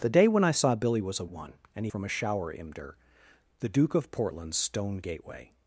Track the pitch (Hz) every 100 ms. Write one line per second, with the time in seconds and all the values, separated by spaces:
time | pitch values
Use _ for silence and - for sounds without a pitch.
0 | 117 170 220 214 180 147 135 113 117 117
1 | 95 95 87 90 - - _ - 107 104
2 | 98 - 110 104 82 78 80 - 71 -
3 | _ _ - _ _ _ 117 131 151 170
4 | - - 104 82 82 - - 110 101 98
5 | 87 80 - 62 62 _